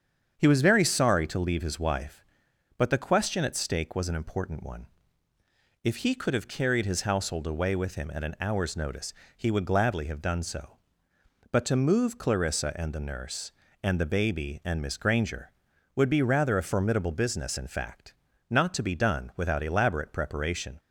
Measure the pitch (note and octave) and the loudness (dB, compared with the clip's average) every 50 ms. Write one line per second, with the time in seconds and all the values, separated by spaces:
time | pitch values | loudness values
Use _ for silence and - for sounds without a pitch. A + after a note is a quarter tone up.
0 | _ _ _ _ _ _ _ _ - D3 D3 C3 C3+ F#3 A3 A3+ - - - - | _ _ _ _ _ _ _ _ 6 6 6 8 6 6 6 6 4 2 2 4
1 | C3+ A#2+ G2+ E2+ D#2+ D2+ - F#2+ F2 E2+ E2+ D#2+ D#2 D#2 D2 - E2 D#2+ C#2+ C2 | 4 4 4 4 2 0 0 0 0 0 0 0 -2 -4 -4 -2 0 0 0 0
2 | C#2 C#2+ - - _ _ _ _ _ _ _ _ _ _ _ - B2 B2 C#3+ C3 | -4 -8 -14 -20 _ _ _ _ _ _ _ _ _ _ _ -2 0 2 2 -2
3 | - - F3 G#3 G#3+ - - F#3+ D#3 - - - - - - E2 D#2+ - - F#2 | 2 2 2 2 2 0 -2 -2 -2 -2 -2 -4 -4 -2 -2 -2 -2 -2 -4 -4
4 | F2 F2 E2 D#2+ D#2 - - F#2+ F#2 - D#2+ C#2+ - C2 B1 A#1+ A#1+ - _ _ | -2 -2 -2 -4 -4 -4 -4 -4 -4 -4 -6 -8 -8 -10 -12 -12 -16 -18 _ _
5 | _ _ _ _ _ _ _ _ _ _ _ _ _ _ _ _ - A#2 A2+ - | _ _ _ _ _ _ _ _ _ _ _ _ _ _ _ _ -4 -4 -2 0
6 | - A#3+ C4 B3+ - - C#3 A2 - - - - C3+ B2+ B2 A#2+ G#2 G2+ F2+ - | -2 -2 -2 0 0 0 0 0 -2 -4 -4 -2 2 2 2 2 2 0 -2 0
7 | - G#2+ G2 G2 F#2+ - F2 E2 D2+ D#2+ D#2 D2+ F2+ F#2+ G2 F2+ F#2 F2+ - D#2+ | 0 0 0 0 0 -2 -4 -4 -4 -4 -2 0 0 0 2 0 -2 -2 -4 -6
8 | D2 D2+ C#2+ D2+ D#2 D#2 - _ F2+ G2+ A2 G2 F2 D#2 - E2 D2+ C#2 C2 C#2 | -8 -6 -4 -4 -4 -6 -4 _ -4 -2 0 0 0 -2 -2 -4 -4 -4 -4 -8
9 | - - - - - - _ _ - A#2 G#2 G#2 F#2 E2 F#2+ G2 G#2+ B2 G#2 E2 | -10 -12 -12 -16 -20 -20 _ _ -2 0 0 0 2 4 4 4 4 2 0 -2
10 | D2+ C#2+ D#2+ D2 D#2+ F2+ E2+ E2+ E2 - - - - - - _ _ _ _ _ | -4 -4 -6 -4 -2 -2 0 0 -2 -4 -8 -10 -12 -12 -20 _ _ _ _ _
11 | _ _ _ _ _ _ _ _ _ _ - A#2+ - - C#3 B2+ C3 D3 F#3+ A#3 | _ _ _ _ _ _ _ _ _ _ 0 0 2 2 2 2 4 4 4 4
12 | B3 A#3 - - - C3 A2 F#2+ F2 D#2+ D#2 - - D2 D2+ - E2 D#2 D2 D#2 | 2 0 -4 -2 0 2 2 2 2 0 0 -2 -2 -4 -4 -4 -6 -4 -4 -4
13 | D2 C#2+ C2 B1+ C2 C2+ - - - - _ _ _ _ _ _ - G2+ F#2 E2+ | -6 -6 -6 -8 -8 -10 -10 -10 -10 -12 _ _ _ _ _ _ -2 0 2 2
14 | E2+ D2+ G2+ G2+ G#2 A2+ F2+ D#2+ D2 C#2+ D2 - _ F2+ E2 D#2 C#2+ C#2+ - - | 0 2 2 2 2 2 0 -2 -4 -6 -8 -8 _ -2 -2 -2 -2 -4 -6 -2
15 | - G#2+ A2+ A#2 A2 - - B1+ - - _ _ _ _ _ _ _ _ _ C3 | 0 2 2 2 2 0 -4 -10 -14 -18 _ _ _ _ _ _ _ _ _ 0
16 | C#3 C3 D3+ D3+ C3+ A2+ C3 D3 D3+ C3 G#2+ F#2+ F#2 - - G2 F#2+ G#2+ A#2 G#2+ | 2 4 4 2 4 4 4 2 4 2 2 0 0 0 0 2 2 2 2 2
17 | F2 F2 D2+ - A#2 B2 - E2 C2+ - - C#2 B1+ B1+ - - B1 A1+ - _ | 0 -2 -2 0 -2 -2 -2 -4 -6 -6 -6 -8 -8 -6 -6 -6 -6 -6 -12 _
18 | _ - _ _ _ _ _ _ _ _ A#2 C3+ E3 F3+ - - A2 A#2 F2+ D2+ | _ -20 _ _ _ _ _ _ _ _ 0 2 2 2 -2 -4 -2 -2 0 0
19 | A#2 A2+ E2 C2+ B1+ - - - F2 E2 D#2 D2 D2+ D#2 D#2+ G2+ A#2 B2 E2+ D2+ | 2 0 0 0 -4 -10 -6 -4 -2 0 0 0 -2 0 2 2 2 2 0 -2
20 | D2 - - - D2+ - - D2 D2 E2 F2 - - - C2+ C#2+ _ _ | -6 -4 -4 -6 -4 -4 -4 -4 -2 -2 -2 -4 -6 -10 -14 -16 _ _